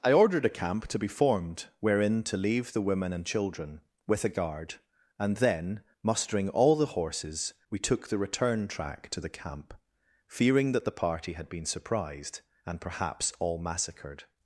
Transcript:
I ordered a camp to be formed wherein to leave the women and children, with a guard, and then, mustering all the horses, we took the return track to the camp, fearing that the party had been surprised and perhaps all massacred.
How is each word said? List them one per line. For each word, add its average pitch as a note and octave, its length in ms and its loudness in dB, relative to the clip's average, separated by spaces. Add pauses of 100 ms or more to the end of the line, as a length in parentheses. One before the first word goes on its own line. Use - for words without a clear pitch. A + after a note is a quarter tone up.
I B2+ 80 6
ordered F3+ 340 6
a A2 40 6
camp F#2 380 -2
to - 100 -4
be G#2 100 0
formed F#2+ 600 2 (120)
wherein G#2 440 4
to - 120 -2
leave A2 380 0
the A2 80 0
women F#2+ 320 0
and F2 100 -4
children, E2+ 580 -4 (260)
with G#2 180 2
a A2 40 2
guard, D#2+ 460 -4 (440)
and G2+ 180 2
then, G2+ 440 0 (200)
mustering G#2+ 480 0
all C#3 260 6
the D3+ 220 0
horses, D#2 560 -4 (160)
we G#2+ 80 -4
took - 320 0
the G#2+ 80 0
return G#2+ 500 0
track D2 420 -8
to - 120 -6
the D#2+ 80 -6
camp, - 460 -10 (520)
fearing C3 440 4
that B2+ 140 0
the G#2+ 60 0
party E2 420 -2
had D#2+ 160 -10
been E2 180 -6
surprised D2 760 -6 (240)
and E2+ 160 -6
perhaps - 560 -4
all E2+ 220 -2
massacred. E2 640 -6 (220)